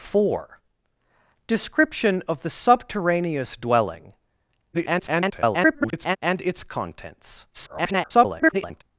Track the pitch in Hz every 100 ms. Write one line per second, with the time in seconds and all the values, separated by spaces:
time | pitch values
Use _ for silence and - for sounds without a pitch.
0 | - 202 202 92 73 - _ _ _ _
1 | _ _ _ _ - 226 - - 311 -
2 | 220 185 - 160 165 - - 240 - 208
3 | 175 175 175 147 123 113 117 117 101 82
4 | 95 _ _ _ _ _ _ 165 165 175
5 | - 165 190 - 113 104 320 311 370 165
6 | 165 190 170 180 185 180 - 135 90 -
7 | 80 - - - - - - - 170 190
8 | 160 240 160 85 320 196 - - _